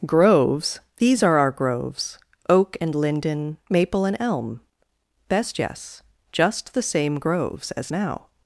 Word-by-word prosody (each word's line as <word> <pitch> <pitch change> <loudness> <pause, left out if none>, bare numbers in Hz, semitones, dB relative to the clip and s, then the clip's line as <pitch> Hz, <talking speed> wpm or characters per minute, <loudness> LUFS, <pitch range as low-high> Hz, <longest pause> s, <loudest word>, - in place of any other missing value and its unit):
Groves; 165 -3 +4 0.2
these 245 +1 +4
are 170 -7 +6
our 140 -2 +4
groves, 130 -2 -4 0.3
oak 190 +2 +5
and 165 -3 -3
linden, 150 0 -2
maple 190 +2 +2
and 195 +1 0
elm; 120 - -3 0.7
best - - -1
yes, - - -7 0.3
just 185 +8 0
the 255 - 0
same 145 -9 -1
groves 165 +3 -3
as - - -7
now. - - -4
160 Hz, 135 wpm, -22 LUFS, 150-195 Hz, 0.7 s, are